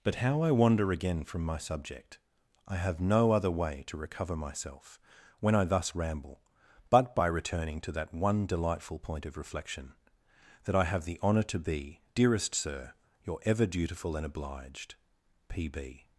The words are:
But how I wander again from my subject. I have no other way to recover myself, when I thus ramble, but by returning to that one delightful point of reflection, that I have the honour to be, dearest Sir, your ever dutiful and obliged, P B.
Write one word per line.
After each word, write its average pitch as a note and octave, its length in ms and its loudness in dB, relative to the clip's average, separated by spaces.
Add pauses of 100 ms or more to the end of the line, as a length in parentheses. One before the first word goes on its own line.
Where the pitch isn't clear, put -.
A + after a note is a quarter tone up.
But G2 120 0
how C3+ 260 0
I D#3+ 100 4
wander A2+ 400 6
again F2 320 0
from E2 200 -4
my E2 140 -2
subject. D2 600 -10 (500)
I G2 100 -6
have F2 220 -2
no A2 320 4
other G2 200 4
way D#2+ 360 -2
to D#2+ 100 -10
recover E2+ 380 -6
myself, C#2 640 -10 (400)
when G#2+ 160 4
I G2+ 100 6
thus F2+ 300 0
ramble, D#2 440 -6 (500)
but B2+ 240 6
by F#2 140 2
returning E2 540 -2
to - 100 -8
that D#2 220 -6
one G2+ 320 0
delightful E2+ 520 -2
point D#2 280 -8
of C#2+ 120 -10
reflection, D2 560 -10 (720)
that F#2+ 120 -2
I F#2+ 100 4
have E2+ 200 -2
the E2+ 160 -8
honour G#2 220 4
to G2+ 160 -4
be, D2+ 420 -4 (120)
dearest A#2+ 400 4
Sir, C#2 400 -6 (300)
your - 200 -6
ever A2 220 4
dutiful E2+ 500 -2
and D#2 80 -4
obliged, C#2 680 -10 (540)
P E2 200 -6
B. C2+ 380 -12 (120)